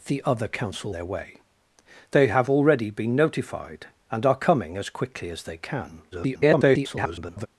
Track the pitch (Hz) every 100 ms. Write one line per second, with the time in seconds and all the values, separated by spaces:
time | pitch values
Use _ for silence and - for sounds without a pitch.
0 | - 139 - 117 107 - 104 87 110 85
1 | 87 92 76 - _ _ _ _ _ -
2 | _ 151 131 127 123 139 143 143 107 107
3 | 113 127 156 147 - 80 78 78 - _
4 | _ 113 131 135 - 156 78 95 98 -
5 | - - 87 82 - 82 - 131 - 82
6 | _ - 135 127 147 156 139 131 135 117
7 | 90 85 82 - -